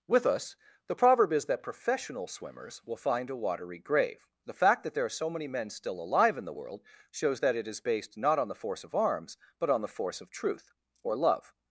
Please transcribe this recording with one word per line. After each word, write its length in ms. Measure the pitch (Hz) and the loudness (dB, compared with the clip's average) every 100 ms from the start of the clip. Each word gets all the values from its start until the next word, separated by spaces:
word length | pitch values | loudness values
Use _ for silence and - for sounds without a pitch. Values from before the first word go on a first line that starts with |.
| - | 4
With 180 | 240 | 2
us, 300 | 185 90 - - _ _ _ | 4 0 -4 -16 _ _ _
the 80 | |
proverb 360 | 214 247 247 185 | 4 6 8 6
is 140 | 156 | 4
that 180 | - 131 | 2 -4
professional 640 | - - - 254 - 123 90 | -4 -4 -2 -2 -4 -8 -8
swimmers 540 | - 80 62 62 - | -10 -12 -12 -14 -14
will 120 | - 113 | -10 -4
find 340 | 143 123 127 | 0 0 -2
a 60 | 131 | -4
watery 420 | 104 87 87 87 | -2 -2 -6 -12
grave. 480 | - 147 110 - _ _ - | 0 2 2 -4 _ _ -16
The 80 | |
fact 300 | - 185 247 | 2 4 4
that 100 | - | -2
there 120 | 151 113 | -2 -4
are 40 | |
so 200 | - 160 | -2 -4
many 160 | 165 147 | -4 -4
men 240 | 127 107 | -6 -6
still 300 | - 113 92 | -8 -8 -6
alive 380 | 85 143 226 139 | 0 4 4 2
in 80 | 90 | -10
the 80 | |
world 300 | 73 65 104 - - _ | -10 -10 -12 -16 -20 _
shows 280 | - 151 127 | -2 -2 2
that 140 | 139 | 2
it 120 | 117 110 | 2 -4
is 140 | 104 | -6
based 360 | 123 110 - - | -2 -2 -4 -2
not 220 | 135 151 | 2 2
on 80 | 110 | 0
the 80 | |
force 280 | 92 107 90 | -4 -6 -8
of 120 | 85 | -4
arms 420 | 175 214 90 85 - _ _ | 0 0 -2 -6 -20 _ _
but 100 | 156 | 0
on 120 | 123 | 0
the 60 | 104 | 0
force 340 | - 92 - | -4 -6 -6
of 100 | 90 | -14
truth 400 | - 208 - _ _ _ _ | -4 -4 -4 _ _ _ _
or 120 | - | -4
love. 380 | 113 156 92 - _ _ | 0 2 0 -4 _ _